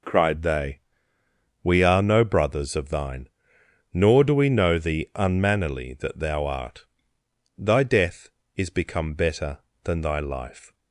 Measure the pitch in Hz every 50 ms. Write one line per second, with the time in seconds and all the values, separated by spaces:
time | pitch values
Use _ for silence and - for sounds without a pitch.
0 | _ - - 92 82 80 78 76 80 82 78 73 71 69 71 _ _ _ _ _
1 | _ _ _ _ _ _ _ _ _ _ _ _ _ 90 90 90 90 87 90 95
2 | 101 101 107 113 117 101 - 87 76 71 73 76 71 71 - 80 73 71 80 73
3 | 71 67 65 65 64 _ _ _ _ _ _ _ _ _ _ _ _ _ - 87
4 | 98 104 120 135 143 135 147 139 139 139 131 107 92 87 85 82 80 85 78 80
5 | - _ _ - 101 92 92 92 98 101 104 104 87 76 67 65 62 64 64 -
6 | - - - - 78 78 76 76 73 71 69 65 62 60 _ - - _ _ _
7 | _ _ _ _ _ _ _ _ _ _ _ - 101 104 107 131 139 123 131 104
8 | 90 85 - - - - _ _ _ _ _ - 95 87 _ 92 85 - - 87
9 | 80 78 78 80 87 82 76 - - 73 71 _ _ _ _ _ _ - 87 82
10 | 80 78 76 73 73 69 69 64 64 62 - - - - _ _ _ _